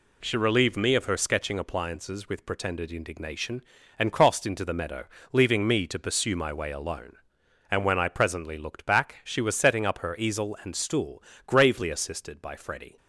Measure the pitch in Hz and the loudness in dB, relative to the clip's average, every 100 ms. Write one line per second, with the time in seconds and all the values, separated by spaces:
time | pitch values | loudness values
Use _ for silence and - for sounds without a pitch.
0 | _ _ - 117 110 120 123 101 113 131 | _ _ -4 2 4 6 4 4 2 2
1 | - 92 - 107 - 98 85 95 85 82 | 2 -2 2 0 0 -4 -4 -4 -4 -8
2 | - 98 95 95 - 90 98 85 82 85 | -8 -10 -6 -8 -6 -6 -4 -6 -6 -8
3 | 80 78 78 73 - 123 _ - - - | -10 -10 -10 -8 -6 -8 _ -20 -20 -2
4 | 110 - 143 - 110 92 87 85 78 65 | -2 6 6 6 -4 -4 -4 -4 -4 -8
5 | - - - 127 127 113 104 117 87 92 | -12 -20 -2 2 4 4 2 0 0 -6
6 | 90 - 117 90 78 76 76 71 80 71 | -4 -2 0 -2 -2 -4 -6 -6 -6 -8
7 | 60 - _ _ _ _ _ 98 98 92 | -12 -20 _ _ _ _ _ 0 2 2
8 | 87 - 107 87 80 78 78 - - 107 | 0 2 2 2 -8 -8 -10 -10 2 2
9 | 139 - - - 110 - 139 113 101 - | 2 -12 -6 -2 0 4 4 4 -2 -2
10 | 85 85 110 107 104 104 95 - - 151 | -6 -2 -2 -2 -4 -6 -8 -8 -2 -2
11 | - - - - - 131 135 113 87 82 | -2 -10 -20 -20 2 6 6 4 -4 -4
12 | - - - 73 - 71 - 71 64 _ | -6 -8 -12 -14 -14 -12 -12 -12 -14 _